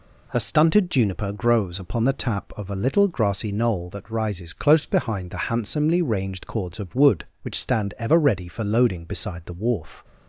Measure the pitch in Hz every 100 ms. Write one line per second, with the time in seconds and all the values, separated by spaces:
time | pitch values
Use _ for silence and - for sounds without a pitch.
0 | - - - 120 - 147 160 208 180 135
1 | 104 90 101 104 120 117 95 87 90 120
2 | 120 135 127 101 - - 95 95 117 -
3 | 202 - 104 98 107 101 117 95 87 101
4 | - 113 110 92 87 - 147 156 - 185
5 | - 101 90 90 - 120 107 151 151 175
6 | 156 101 98 92 - 113 90 - 95 120
7 | 143 95 - _ 123 - - 117 101 -
8 | 117 165 143 98 87 - 104 117 123 90
9 | 82 95 107 85 85 87 113 104 73 -
10 | - -